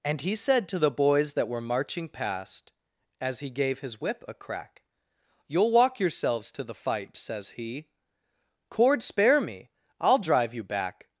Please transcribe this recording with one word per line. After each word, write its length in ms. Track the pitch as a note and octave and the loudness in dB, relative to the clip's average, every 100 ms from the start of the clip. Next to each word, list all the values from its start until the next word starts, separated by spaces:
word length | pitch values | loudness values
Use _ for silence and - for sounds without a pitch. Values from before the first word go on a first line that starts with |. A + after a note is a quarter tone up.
And 180 | D3 D3+ | -4 -4
he 140 | E3+ | -4
said 320 | G#3+ - C4 F#3+ | -2 2 0 0
to 100 | F3+ | 0
the 120 | D3+ | 0
boys 420 | C3 C#3+ C#3+ D3+ | 4 4 4 2
that 140 | C#3+ A#2 | -2 -2
were 140 | A#2+ | -4
marching 480 | A#2 B2 C#3+ - E3 | -2 -2 -2 -6 -8
past, 640 | - A2 F#2+ F#2+ - _ _ _ _ _ _ | -6 -4 -4 -8 -12 _ _ _ _ _ _
as 200 | C3 B2+ | -6 -6
he 120 | C#3+ | -6
gave 300 | B2+ C3+ B2+ | -2 -2 -2
his 200 | C3 G#2+ | -8 -6
whip 220 | D#3+ A#3+ - | -6 -6 -12
a 60 | |
crack, 500 | - - F2 - _ _ _ _ _ _ _ _ | -14 -10 -10 -10 _ _ _ _ _ _ _ _
'You'll 240 | D#3 A3+ | 0 4
walk 280 | A#3 B3+ C4 | 6 4 2
yourselves 520 | F3+ - C#3 A#2 - | -2 0 -2 -2 -4
to 120 | - | -10
the 120 | A#2 | -10
fight,' 420 | A2 - A2 G2+ - | -6 -4 -4 -6 -8
says 340 | - G#2+ G2+ | -6 -6 -8
he 380 | - A2+ C3 D#3 _ _ _ _ _ _ _ _ | -8 -8 -8 -12 _ _ _ _ _ _ _ _
'Cord 340 | - B3 C#4 | 4 4 4
spare 380 | - - A3 D4 | 0 4 4 4
me, 280 | E3 F#2+ B2 _ _ _ | 0 -8 -16 _ _ _
I'll 200 | F3+ B3+ | 2 4
drive 360 | E3+ C3+ A#2+ | 4 2 2
you 80 | A#2+ | -4
back.' 440 | G2 G2+ F#2 - - _ | -4 -4 -4 -8 -20 _